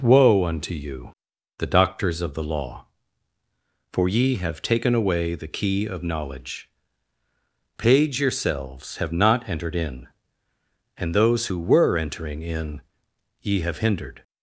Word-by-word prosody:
Woe 125 -6 +7
unto 80 +1 -4
you, 70 -5 -9 0.5
the - - -2
doctors 95 -2 +2
of 85 -5 -4
the 80 - -5
law, 75 -5 -6 1.1
for 90 0 +2
ye 125 +6 +2
have 85 -3 -5
taken 120 +1 +2
away 85 -6 0
the 80 -1 -10
key 100 +5 -1
of 95 -5 -7
knowledge; 75 -6 -6 1.1
page 135 +3 +4
yourselves 70 - -2
have - - -3
not 110 +7 +3
entered 85 -2 -5
in, 75 -8 -4 0.9
and 85 0 -4
those 115 +2 +3
who 90 -2 -3
were 85 - +4
entering 80 -1 -5
in 80 -3 -6 0.6
ye 100 -2 0
have 85 +1 -4
hindered. 110 -5 -2
85 Hz, 135 wpm, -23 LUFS, 80-110 Hz, 1.1 s, Woe